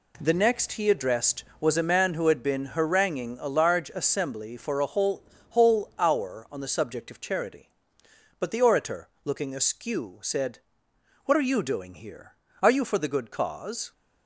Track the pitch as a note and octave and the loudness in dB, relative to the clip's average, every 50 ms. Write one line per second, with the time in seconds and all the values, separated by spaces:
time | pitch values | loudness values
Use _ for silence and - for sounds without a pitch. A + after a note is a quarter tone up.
0 | _ _ _ - D3 D3 E3 F3 G3+ A#3 B3 - - - - - G#3 G#3 G3 C#3+ | _ _ _ -2 0 0 2 4 4 2 2 0 -4 -6 -4 -2 2 2 2 2
1 | C3+ C3 B2 A#2+ A#2 - - - - - - - D#3 D#3 D3+ E3 D#3+ E3+ F3 F#3 | 2 0 0 2 0 -2 -2 -4 -10 -18 -10 0 0 2 2 2 0 2 2 2
2 | F#3+ F#3 E3 D#3+ E3 D#3+ D#3 B2+ A#2 C#3 C3+ C3+ C3+ C3 - D#3+ D#3+ D#3 F3 F#3+ | 2 2 0 2 2 2 2 2 2 -2 -2 -2 -4 -4 -2 -2 0 2 2 2
3 | G3 F#3+ D#3+ C3 B2 A#2 B2 C3 D3+ C#3+ C3+ D#3 D#3+ E3+ F3 F3 D#3+ - - E3+ | 2 0 -2 -6 -6 -8 -8 -8 -8 -2 2 4 4 4 2 0 -2 -6 -8 -4
4 | - - - G3+ F3+ D3 A2+ G#2+ G#2+ A2 A#2+ A2+ - - C#3+ C#3 C#3+ C#3 - G#3 | -2 -2 0 0 -2 -4 -4 -8 -10 -10 -12 -10 -6 -4 0 0 -2 0 0 0
5 | G3 G3 G3 - _ - - - - _ - A#3+ A#3 A#3 A3+ G#3+ G3 - _ - | 0 0 0 -4 _ -20 -20 -20 -20 _ 4 6 6 6 6 2 -2 -8 _ 0
6 | F3+ E3 D3+ A#2+ G2+ F#2 F#2 A2 A2+ - - C#3 C#3 C3 - - D3+ B2 B2 A#2+ | 2 2 4 2 0 -6 -8 -14 -14 -12 -10 -8 -6 -4 -2 -2 -2 -2 -4 -10
7 | A2 - B2 - - - G3 F3 B2 F#2+ - C#2+ - _ _ _ _ _ _ _ | -8 -10 -16 -16 -8 -6 -4 -4 -4 -6 -10 -16 -20 _ _ _ _ _ _ _
8 | _ _ - _ _ _ _ _ F#3 F3 - A#3 B3 A#3+ G#3 D3+ - - A2 E2+ | _ _ -20 _ _ _ _ _ -6 -4 0 4 4 6 6 4 0 -2 -8 -10
9 | - _ _ _ _ D3 C#3 - D3 C3+ C3 C3+ - - - _ - A#3 A#3 F3 | -10 _ _ _ _ -6 -4 -4 -4 -6 -4 -2 -2 -2 -2 _ -6 -4 -4 -4
10 | A#2+ F#2+ F2+ G#2+ - - - C#3+ C3+ B2+ A#2 - _ _ _ _ _ _ _ _ | -4 -6 -12 -12 -10 -6 -4 -2 -4 -4 -6 -12 _ _ _ _ _ _ _ _
11 | _ _ _ _ _ - C#4+ D#4 C#4 B3+ C4+ A#3 D3 C3 B2+ G2+ F2+ F#2 F2+ D#2+ | _ _ _ _ _ 2 2 2 2 2 0 0 0 0 -4 -4 -4 -10 -16 -16
12 | A2 G#2 E2+ D2 - - _ _ _ _ _ - - G#3+ B3+ C#4 B3 - - F#3+ | -14 -14 -14 -16 -20 -20 _ _ _ _ _ 4 4 4 4 4 0 0 0 -2
13 | D3+ C#3 C#3 C3+ A#2+ A2 - - B2 E2 D#2 D#2 A2+ F#3 A#3 - - - _ _ | 0 0 -2 -2 -4 -4 -4 -4 -4 -4 -4 -10 -10 -10 -10 -10 -10 -12 _ _
14 | _ _ _ _ _ | _ _ _ _ _